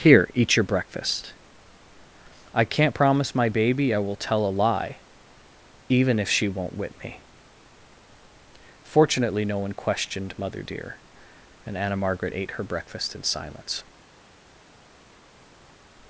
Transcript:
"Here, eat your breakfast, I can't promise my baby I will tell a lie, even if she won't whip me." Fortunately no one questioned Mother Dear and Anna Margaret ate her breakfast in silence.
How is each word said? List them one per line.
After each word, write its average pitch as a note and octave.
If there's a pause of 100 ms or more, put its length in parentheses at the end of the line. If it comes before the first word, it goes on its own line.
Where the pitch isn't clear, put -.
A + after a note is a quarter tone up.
"Here, C#3
eat A#2+
your A#2
breakfast, - (1200)
I A#2
can't D3+
promise C#3
my A#2+
baby A#2+
I G#2
will G2+
tell G#2+
a G2
lie, G2 (960)
even B2+
if G2
she -
won't F#2
whip G2 (100)
me." - (1700)
Fortunately A#2+
no G2+
one G2+
questioned -
Mother G2
Dear - (680)
and G2+
Anna G2
Margaret F#2+
ate F#2+
her G2+
breakfast -
in G2+
silence. - (2250)